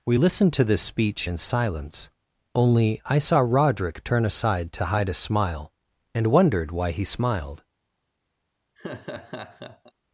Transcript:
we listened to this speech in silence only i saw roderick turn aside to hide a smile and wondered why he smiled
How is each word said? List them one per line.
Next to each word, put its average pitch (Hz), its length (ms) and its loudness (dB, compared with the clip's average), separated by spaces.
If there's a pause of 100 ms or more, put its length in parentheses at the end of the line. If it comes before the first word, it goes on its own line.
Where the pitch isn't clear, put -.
we 120 140 2
listened 175 380 4
to 131 100 2
this 107 180 2
speech - 480 -2
in 87 120 -4
silence 85 720 -4 (440)
only 117 520 4
i 143 120 0
saw 147 220 2
roderick 120 640 0
turn 117 220 2
aside 95 480 -2
to - 120 -4
hide 101 220 -2
a - 60 -4
smile 87 580 -2 (420)
and 113 120 0
wondered 113 440 4
why 85 220 -2
he 92 140 -4
smiled 92 580 -4 (2500)